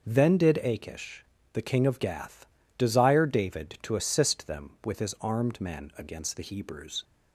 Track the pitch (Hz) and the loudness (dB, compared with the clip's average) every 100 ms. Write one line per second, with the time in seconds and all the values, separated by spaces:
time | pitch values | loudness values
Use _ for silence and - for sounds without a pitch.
0 | - 120 156 185 165 151 123 107 - - | 2 4 4 6 6 4 0 -4 -8 -14
1 | - - _ _ _ 110 - 127 135 123 | -16 -18 _ _ _ -6 0 2 2 0
2 | 98 78 - - - _ _ - 123 117 | -6 -6 -12 -18 -20 _ _ 0 4 6
3 | 127 147 160 131 95 - 76 - - 107 | 6 6 4 0 -2 -6 -12 -14 -4 -4
4 | - - 143 - - 76 73 _ 110 98 | 0 2 2 0 -6 -10 -10 _ -8 -4
5 | 104 - 107 113 120 113 90 82 73 - | -6 -4 -4 0 -2 -4 -8 -8 -12 -14
6 | 78 82 80 - 85 98 - 73 78 - | -12 -10 -8 -8 -10 -10 -10 -12 -10 -12
7 | - _ _ | -12 _ _